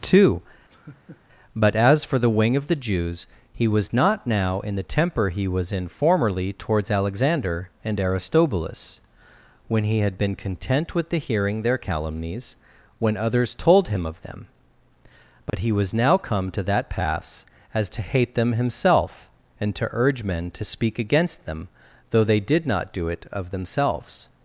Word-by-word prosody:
Two, 185 - +6 1.1
But 110 -1 +3
as 140 +7 +6
for 135 - 0
the 120 -2 +3
wing 110 +4 +3
of 140 +1 -2
the 170 - +2
Jews, 90 - -3 0.3
he 115 - +1
was 105 0 0
not 195 - +3
now 95 -4 0
in 100 -1 -5
the 95 - -3
temper 150 - 0
he 95 +2 -3
was 90 0 -2
in 90 -2 -3
formerly 105 - +1
towards 105 0 -1
Alexander 100 - 0
and 105 -2 -3
Aristobulus, 95 - 0 0.7
when 110 -1 +1
he 110 +1 +1
had 100 -2 -1
been 100 -1 -1
content 130 - -3
with 170 -1 -1
the 170 - 0
hearing 110 -5 -1
their 125 +3 +1
calumnies 80 +1 -5 0.4
when 110 -1 +1
others 120 +2 +1
told 185 +3 +5
him 90 -6 -2
of 80 +1 -9
them; - - -14 1.0
but - - -5
he 110 +3 0
was 100 -2 0
now 125 +11 +5
come 100 - -3
to - - -3
that - - -1
pass - - -3 0.3
as 110 -3 0
to 110 - -5
hate 125 +5 0
them 120 0 +2
himself, 120 +1 +2 0.3
and 105 -1 -2
to - - -2
urge 125 +1 +1
men 90 -3 -4
to 90 +4 -8
speak 110 +2 0
against 155 +9 +1
them, 80 +3 -9 0.4
though 110 -1 +5
they 110 0 +3
did 150 +9 +1
not 105 -9 -2
do 85 -3 -3
it 85 - -7
of 95 -3 -7
themselves. 95 -2 -2
105 Hz, 170 wpm, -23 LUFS, 95-125 Hz, 1.1 s, Two